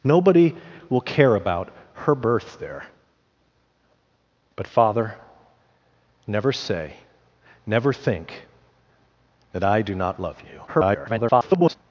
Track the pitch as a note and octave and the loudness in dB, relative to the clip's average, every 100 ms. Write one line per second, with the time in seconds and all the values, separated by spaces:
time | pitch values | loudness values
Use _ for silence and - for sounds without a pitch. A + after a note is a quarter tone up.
0 | C3 E3+ F#3 F3 E3+ - - - - B2+ | 4 4 6 6 4 0 -20 -20 -4 -4
1 | - - C3+ G#2 F#2 F2 - - - - | -2 2 4 4 -2 -6 -8 -16 -20 -6
2 | - C#3+ A#2 A#2 - - D2 C#2 - _ | -2 0 0 -2 -4 -16 -14 -14 -18 _
3 | _ _ _ _ _ _ _ _ _ _ | _ _ _ _ _ _ _ _ _ _
4 | _ _ _ _ _ - A2 - A2+ G#2+ | _ _ _ _ _ -14 -4 2 2 0
5 | G#2+ G2+ - _ _ _ _ _ _ _ | -4 -10 -20 _ _ _ _ _ _ _
6 | _ _ - G#2 B2+ B2+ - F#2 D2+ - | _ _ -4 -2 -2 -4 -6 -6 -8 -16
7 | _ _ _ _ _ _ - A2+ C3+ B2+ | _ _ _ _ _ _ -4 0 0 -2
8 | - F2+ E2 - - _ _ _ _ _ | -4 -6 -10 -18 -20 _ _ _ _ _
9 | _ _ _ _ _ F#2 G2 G#2+ G#2 F#2+ | _ _ _ _ _ -4 0 0 -2 -4
10 | F#2 F#2+ F2 - - - - E3 G2 G2+ | -6 -6 -10 -12 -20 -20 -4 0 2 0
11 | - A2+ A#2 B2 - F#3+ E3+ - _ | -4 -4 2 2 2 2 2 0 _